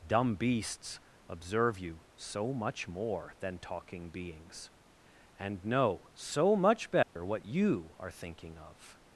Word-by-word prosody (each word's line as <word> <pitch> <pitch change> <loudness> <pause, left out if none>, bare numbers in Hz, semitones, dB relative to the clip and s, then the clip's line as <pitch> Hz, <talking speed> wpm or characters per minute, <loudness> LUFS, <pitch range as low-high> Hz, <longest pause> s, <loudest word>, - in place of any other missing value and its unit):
Dumb 115 +6 +4
beasts 115 -1 -1 0.3
observe 110 +6 +1
you 85 -3 -10
so 105 +6 -4
much 115 -5 -3
more 100 +6 -4
than 95 -2 -6
talking 85 -3 -10
beings; 85 -2 -11 0.7
and 100 -1 -6
know 130 +5 +2
so 185 +9 +4
much 220 +3 +5
better 90 - +3
what 105 +3 -3
you 175 - +1
are - - -8
thinking 85 -1 -13
of... 75 -2 -19
100 Hz, 130 wpm, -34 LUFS, 85-125 Hz, 0.7 s, much